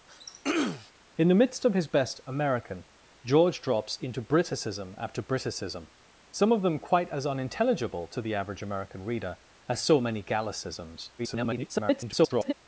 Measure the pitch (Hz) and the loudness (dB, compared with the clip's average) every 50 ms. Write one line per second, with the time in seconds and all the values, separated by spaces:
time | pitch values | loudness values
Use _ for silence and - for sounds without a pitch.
0 | _ - - - - - - - _ 277 330 330 277 208 160 123 - - _ _ | _ -20 -20 -20 -20 -20 -20 -6 _ 0 0 0 0 0 -4 -8 -14 -20 _ _
1 | _ _ _ - 165 175 180 196 254 262 - - - 247 190 185 160 - - 147 | _ _ _ 2 4 6 8 6 6 4 2 0 0 2 2 2 0 2 2 2
2 | 131 131 - - - 131 131 143 147 143 127 117 - - 95 90 82 _ _ _ | 2 2 -4 -12 -10 -6 -4 -2 0 2 0 0 -2 -6 -12 -12 -12 _ _ _
3 | _ _ _ _ - 117 135 156 170 180 - - - 135 120 107 - - - - | _ _ _ _ 0 4 6 6 6 6 2 -2 0 0 0 0 0 -2 -8 -6
4 | - 127 113 127 110 - 143 165 175 - - - - 113 95 101 98 90 98 - | -6 -6 -6 -6 -2 2 2 2 4 2 -4 -6 -4 -6 -6 -6 -10 -12 -10 -8
5 | - 110 - - 110 - 131 123 - 120 - - 104 90 87 90 82 - _ _ | -10 -6 -6 -8 -4 -2 -4 -2 -2 -4 -6 -6 -8 -8 -8 -10 -12 -16 _ _
6 | _ _ _ _ _ _ - - 202 220 233 214 185 180 156 135 - - 185 175 | _ _ _ _ _ _ 0 2 4 4 4 4 2 0 0 0 0 2 2 2
7 | 175 175 156 143 131 143 135 135 131 127 - - 226 262 233 - 120 101 - 87 | 2 0 -4 -2 -2 -2 -2 -2 -4 -6 -2 0 2 2 2 2 0 -4 -4 -6
8 | 85 - - 127 110 110 107 101 98 98 101 90 104 101 101 98 98 - - 95 | -8 -6 -6 -6 -4 -2 -2 -2 -2 -4 -6 -8 -6 -6 -4 -6 -6 -8 -10 -8
9 | 95 110 120 113 - 90 85 - _ _ _ _ _ - 120 - - - 160 139 | -6 -4 -4 -4 -4 -6 -10 -10 _ _ _ _ _ -6 -4 -2 4 4 4 4
10 | 120 117 113 107 98 - 117 107 110 107 98 - - 90 82 - 87 80 82 - | 4 0 -2 -4 -4 -2 -2 -2 -2 -4 -6 -8 -8 -10 -10 -10 -14 -14 -14 -16
11 | - - _ - 120 - - 113 123 127 127 120 139 - - 214 151 104 277 - | -16 -18 _ -8 -6 -4 -4 -2 -2 -2 -2 -4 -6 -4 -4 -2 0 0 -2 -2
12 | - 117 - - 165 - - 117 - - 285 _ _ | -4 -4 2 2 2 2 2 -2 0 -2 -4 _ _